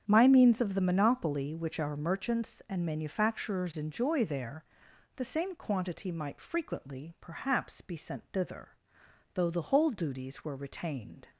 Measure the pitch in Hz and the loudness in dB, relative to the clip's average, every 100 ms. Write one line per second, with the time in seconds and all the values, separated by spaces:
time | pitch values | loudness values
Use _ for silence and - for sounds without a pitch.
0 | - 214 262 262 247 220 208 190 180 185 | 6 8 10 10 8 6 0 2 2 4
1 | 214 247 160 143 139 160 165 - 151 147 | 4 4 0 -2 -4 -4 -4 -2 -4 -2
2 | 156 190 - 233 220 - - 185 170 156 | -2 -2 -2 -2 -4 -12 -6 -2 -2 -2
3 | 156 - 214 - - 190 180 156 151 - | -4 0 0 0 -4 -4 -4 -4 -6 -2
4 | 262 320 180 139 120 151 _ _ - - | 0 0 0 -2 -6 -10 _ _ -20 -20
5 | _ - 247 311 381 349 - 196 180 - | _ -8 -4 -2 -4 -8 -2 -2 -2 -6
6 | 190 165 147 - - 339 - - 139 135 | -6 -4 -6 -8 -6 -6 -4 -8 -8 -12
7 | 160 - - - - 226 - - - 170 | -12 -16 -16 -8 -2 -2 -2 -16 -10 -10
8 | - 131 _ 190 180 73 50 _ _ _ | -8 -10 _ -4 -4 -6 -16 _ _ _
9 | - _ _ - 175 170 147 294 320 214 | -20 _ _ 0 0 0 2 2 2 0
10 | 160 131 131 - 147 135 139 - 165 139 | -4 -4 -8 -8 -10 -8 -10 -6 -6 -6
11 | 101 - - | -8 -16 -20